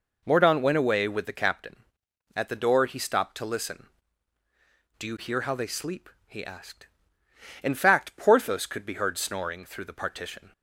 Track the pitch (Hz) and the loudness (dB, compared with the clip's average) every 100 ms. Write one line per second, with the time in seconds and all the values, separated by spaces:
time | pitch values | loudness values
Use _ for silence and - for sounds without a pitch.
0 | _ _ 110 165 175 156 131 151 123 104 | _ _ 2 6 6 6 2 2 2 2
1 | 104 104 95 - 101 - - - _ _ | 2 -2 -6 -2 0 0 -10 -20 _ _
2 | _ _ _ - 110 110 117 127 131 131 | _ _ _ -6 -4 -2 2 4 2 -4
3 | - 104 95 - 110 113 - - - _ | -2 -2 -2 -6 -6 -6 -6 -12 -18 _
4 | _ _ _ _ _ _ _ _ _ _ | _ _ _ _ _ _ _ _ _ _
5 | 110 113 - 123 123 127 113 - 147 185 | -10 -8 -4 -2 -2 -4 -4 -6 -8 -10
6 | - _ _ 107 - 92 - - - _ | -14 _ _ -12 -12 -14 -18 -20 -20 _
7 | _ _ _ _ - - 139 135 185 190 | _ _ _ _ -20 -6 -4 2 4 4
8 | - - - 240 - 95 - - 104 95 | 0 0 6 6 6 -4 -4 -8 -8 -4
9 | 98 87 - 98 87 85 90 - 90 85 | -2 -2 -6 -4 -6 -8 -14 -12 -12 -8
10 | 95 - 87 - - _ | -8 -8 -12 -12 -20 _